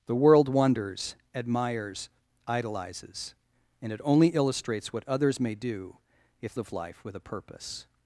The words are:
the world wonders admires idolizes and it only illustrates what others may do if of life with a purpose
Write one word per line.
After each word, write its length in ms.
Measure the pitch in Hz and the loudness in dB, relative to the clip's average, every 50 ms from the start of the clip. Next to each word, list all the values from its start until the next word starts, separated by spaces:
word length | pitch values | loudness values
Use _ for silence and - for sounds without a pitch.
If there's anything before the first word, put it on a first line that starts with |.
| _ | _
the 80 | - 120 | -4 0
world 340 | 123 139 151 156 151 147 131 | 6 8 10 10 10 8 6
wonders 640 | 131 135 135 135 123 113 101 98 92 - - - - _ _ _ - | 4 4 4 4 4 2 -2 -8 -8 -8 -10 -10 -12 _ _ _ -10
admires 760 | 131 117 120 120 120 123 120 117 113 104 101 95 - - - _ _ _ _ _ _ _ | -8 -4 -2 -2 -2 -2 -2 -4 -6 -8 -10 -12 -12 -14 -16 _ _ _ _ _ _ _
idolizes 880 | - 117 120 117 110 107 98 90 90 92 - - - - - - - _ _ _ _ _ _ _ _ _ _ | -4 -4 -4 -4 -4 -8 -8 -10 -10 -14 -16 -18 -16 -16 -16 -16 -16 _ _ _ _ _ _ _ _ _ _
and 100 | - 110 | -10 -10
it 100 | 107 107 - | -8 -6 0
only 260 | 147 143 156 165 170 | 4 6 6 6 6
illustrates 600 | 165 156 139 135 123 - - - 113 104 - - | 4 2 0 0 -2 -4 -4 -4 -6 -6 -6 -8
what 160 | - 113 - | -10 -10 -6
others 320 | - 135 139 147 139 127 127 | -4 -2 0 0 0 0 0
may 160 | 127 113 107 | -2 -4 -4
do 420 | 107 117 123 110 98 95 87 - _ _ _ _ _ _ _ _ _ | -6 -6 -8 -6 -8 -10 -14 -18 _ _ _ _ _ _ _ _ _
if 140 | - 110 - 123 | -12 -10 -8 -8
of 140 | 107 - | -8 -6
life 320 | 101 90 85 87 87 - _ | -8 -8 -8 -10 -14 -14 _
with 100 | 110 98 | -14 -14
a 60 | 92 | -14
purpose 680 | _ - 110 98 - - 50 - - - - - - _ _ _ _ | _ -12 -12 -12 -12 -14 -20 -16 -14 -14 -14 -16 -16 _ _ _ _